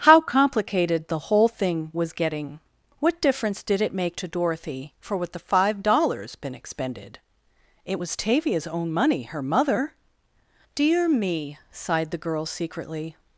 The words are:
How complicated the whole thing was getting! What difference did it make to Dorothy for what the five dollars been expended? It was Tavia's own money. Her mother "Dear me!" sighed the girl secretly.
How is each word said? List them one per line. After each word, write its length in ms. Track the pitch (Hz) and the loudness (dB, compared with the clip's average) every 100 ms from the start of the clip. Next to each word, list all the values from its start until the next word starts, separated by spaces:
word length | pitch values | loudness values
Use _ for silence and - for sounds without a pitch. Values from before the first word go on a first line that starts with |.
How 140 | 311 320 | 10 8
complicated 880 | 320 262 277 233 196 190 175 165 156 | 6 2 4 2 0 0 2 0 -2
the 100 | 160 | -6
whole 280 | - 208 226 | 2 4 4
thing 440 | - 190 165 160 | 2 0 0 -4
was 180 | 165 165 | -4 -4
getting! 480 | - 160 151 143 147 _ _ _ _ | -2 -2 -2 -8 -14 _ _ _ _
What 220 | 311 339 | 0 4
difference 400 | 285 247 214 196 | 2 2 -4 -4
did 200 | - 196 | -2 0
it 120 | - | 0
make 220 | 190 175 | -2 -4
to 120 | - 175 | -4 -6
Dorothy 680 | 175 170 160 - 131 147 _ | -2 -2 -2 -8 -10 -12 _
for 160 | - | -6
what 160 | 196 175 | -6 -4
the 60 | 180 | -8
five 460 | - 185 196 208 | 0 2 2 0
dollars 520 | 208 247 320 120 107 | 2 4 2 -2 -8
been 200 | - 139 | -10 -10
expended? 640 | 127 - - 131 110 95 - _ _ _ _ _ _ | -10 -14 -8 -6 -6 -14 -20 _ _ _ _ _ _
It 140 | - 185 | -8 -6
was 180 | 175 | -6
Tavia's 500 | - 214 262 320 175 | -6 0 0 2 -2
own 280 | 160 165 170 | -2 -4 -2
money. 300 | 160 277 175 | 2 2 0
Her 200 | 123 160 | -4 -6
mother 520 | 135 180 294 226 294 _ _ _ _ _ _ _ _ | 0 0 2 0 -2 _ _ _ _ _ _ _ _
"Dear 340 | - 294 349 339 | 0 2 2 2
me!" 500 | 262 190 165 147 147 _ | 2 0 -2 -6 -12 _
sighed 380 | - - 165 160 | -14 -2 -2 0
the 60 | 165 | -4
girl 280 | 170 160 | -4 -4
secretly. 720 | 160 - 165 - - 160 160 - _ | -6 -6 -6 -6 -8 -8 -8 -12 _